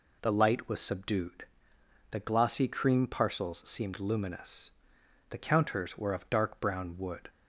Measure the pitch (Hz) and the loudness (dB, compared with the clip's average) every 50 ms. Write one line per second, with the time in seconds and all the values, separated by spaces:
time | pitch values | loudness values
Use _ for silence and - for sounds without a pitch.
0 | _ _ _ _ - 113 104 104 110 110 120 - - - 110 - - - 104 92 | _ _ _ _ 0 2 6 6 6 6 6 2 0 -4 -4 -2 0 -2 -2 -4
1 | 95 - 107 95 87 90 - - - - _ _ _ _ _ _ _ _ _ _ | -2 0 0 0 0 -2 -8 -14 -20 -20 _ _ _ _ _ _ _ _ _ _
2 | _ _ - 107 - - 110 113 120 120 - - 135 120 - - - 135 127 127 | _ _ -8 -8 -4 2 4 4 4 4 4 0 0 0 0 2 2 4 4 4
3 | 131 120 - - 117 107 - - 101 87 85 - - - - - 113 98 92 - | 2 0 2 2 2 2 2 -2 -4 -4 -4 -4 -4 -4 -4 -2 -4 -6 -4 -4
4 | 98 101 113 107 101 92 87 - - - - - - - _ _ _ _ _ _ | -2 -2 0 0 -2 -4 -6 -10 -10 -10 -10 -10 -10 -12 _ _ _ _ _ _
5 | _ _ _ _ _ _ 104 98 - - 156 165 156 - - 101 90 - - - | _ _ _ _ _ _ -12 -10 -2 2 2 2 2 2 -2 -4 -4 -4 -8 -4
6 | 104 101 95 90 - _ 117 110 107 - - _ - 101 95 92 92 87 87 90 | -4 -4 -4 -4 -2 _ 2 2 2 0 -2 _ -2 -2 -2 -2 -6 -8 -6 -6
7 | 95 92 85 - _ - _ _ _ | -6 -6 -8 -10 _ -20 _ _ _